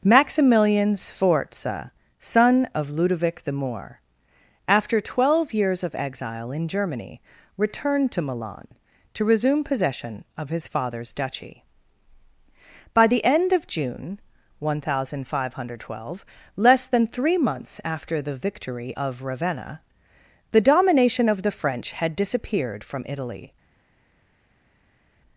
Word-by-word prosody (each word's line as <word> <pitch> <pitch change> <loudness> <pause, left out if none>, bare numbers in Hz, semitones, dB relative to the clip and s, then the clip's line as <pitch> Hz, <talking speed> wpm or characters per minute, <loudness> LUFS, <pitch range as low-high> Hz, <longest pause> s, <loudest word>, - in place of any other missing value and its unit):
Maximilian 215 -4 +5
Sforza, 190 -1 0 0.3
son 250 +2 +4
of 150 -2 -3
Ludovic 170 +2 -1
the 145 - -4
Moor, 130 -6 -7 0.7
after 210 +3 +3
twelve 280 +7 +1
years 190 -4 +1
of 175 - -4
exile 115 -3 -6
in 160 +4 -4
Germany, 170 - -5 0.3
returned 270 +6 0
to 175 - +1
Milan 120 - -8 0.5
to - - -2
resume 255 +7 +3
possession 140 - -3
of 155 -2 -8
his 165 0 -2
father's 120 -2 -3
duchy. 135 -2 -7 1.3
By 225 0 +9
the 240 0 +2
end 335 +8 +3
of 360 -4 +1
June, 155 +7 -4 0.4
one 150 0 -3
thousand 135 -1 -4
five 130 -2 -3
hundred 120 -2 -9
twelve, 115 - -11 0.3
less 255 +4 +7
than 245 -3 +3
three 275 +10 0
months 280 -9 -1
after 160 -1 -4
the 145 -1 -6
victory 130 -8 -7
of 135 -2 -6
Ravenna, 155 +3 -5 0.7
the 220 - +6
domination 265 - +5
of 210 -3 0
the 210 - +1
French 135 -10 -3
had 165 -1 -3
disappeared 200 - -2
from 135 -3 -8
Italy. 135 -3 -9
180 Hz, 125 wpm, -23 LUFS, -, 1.3 s, By